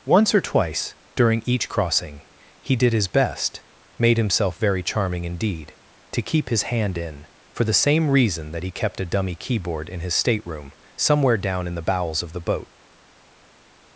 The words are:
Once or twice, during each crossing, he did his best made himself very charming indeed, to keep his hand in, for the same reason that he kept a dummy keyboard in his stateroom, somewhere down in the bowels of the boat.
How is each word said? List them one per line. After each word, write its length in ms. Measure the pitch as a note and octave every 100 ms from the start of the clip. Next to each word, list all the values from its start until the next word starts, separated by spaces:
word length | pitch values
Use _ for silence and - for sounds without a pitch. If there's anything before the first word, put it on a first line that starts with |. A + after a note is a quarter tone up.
Once 280 | - F3+ G#3+
or 80 | G#3
twice, 540 | - B2+ E2+ D#2+ - - _
during 280 | - A#2 A2+
each 240 | A2+ B2 -
crossing, 540 | - F2 - D#2+ D2 - _ - _
he 160 | -
did 160 | B2 B2
his 160 | A2+ G2
best 560 | C#3+ A2 C#2+ - - _ - _ -
made 180 | A#2 A2+
himself 400 | G#2+ - G2 -
very 240 | G#2 F#2
charming 440 | F2 A2 F#2+ F2
indeed, 500 | E2+ F2 G#2+ E2 D2+ - - - _
to 120 | -
keep 260 | - D#3+ -
his 140 | A#2
hand 340 | - A#2 G#2 E2+
in, 300 | E2 D2 D#2 _ _
for 100 | -
the 100 | A2
same 360 | G#2 C#3+ D#3 D#3
reason 420 | C3+ A#2 E2+ D#2
that 120 | E2
he 80 | F#2
kept 280 | - G#2+ -
a 60 |
dummy 300 | F2+ G2 F#2+
keyboard 520 | F2 - A#2 F2 D#2+ D#2
in 120 | F2+
his 160 | F2
stateroom, 580 | - - A2 F2 D#2 C#2+ - -
somewhere 420 | - - D3 C3+ A2
down 300 | F#2+ F#2 F2+
in 80 |
the 80 | F2
bowels 400 | E2 F#2 F2 D#2+
of 100 | E2+
the 80 | E2+
boat. 300 | F2 E2+ - _ _ _ _ _ _ _ _ _ _ _ _